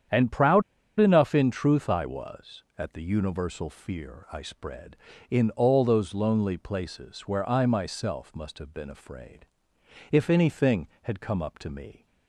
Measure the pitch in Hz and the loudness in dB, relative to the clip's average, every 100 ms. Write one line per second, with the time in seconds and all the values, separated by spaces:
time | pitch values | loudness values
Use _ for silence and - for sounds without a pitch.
0 | _ 113 123 - 143 185 - _ _ - | _ 0 0 2 4 4 2 _ _ 2
1 | 214 170 143 151 131 - 143 147 - 87 | 6 6 6 4 2 2 2 2 2 -2
2 | 69 65 - - - - _ - 78 82 | -2 -8 -12 -16 -20 -20 _ -10 -10 -8
3 | 85 104 95 90 87 - 80 - - 85 | -2 0 0 -2 -6 -6 -10 -10 -10 -8
4 | 69 - - 76 80 - 78 64 - - | -10 -16 -14 -12 -12 -12 -12 -12 -16 -20
5 | - - _ 123 110 - 120 135 120 110 | -20 -20 _ 0 0 2 4 4 4 2
6 | 98 101 107 110 101 87 - 101 90 - | 0 -2 0 2 0 -4 -6 -6 -6 -12
7 | - - - 98 98 127 123 110 87 - | -18 -16 -6 -4 -2 0 2 0 -4 -6
8 | 110 69 - 80 78 - 73 80 71 67 | -6 -6 -10 -14 -12 -12 -14 -12 -12 -14
9 | - 65 60 - _ _ _ _ _ - | -18 -18 -18 -20 _ _ _ _ _ -20
10 | - 151 - 170 165 - 135 104 76 _ | 0 0 4 4 4 4 2 2 -4 _
11 | - 107 - 98 76 - 85 69 - - | -8 -8 -4 -4 -4 -8 -10 -10 -12 -18
12 | _ _ | _ _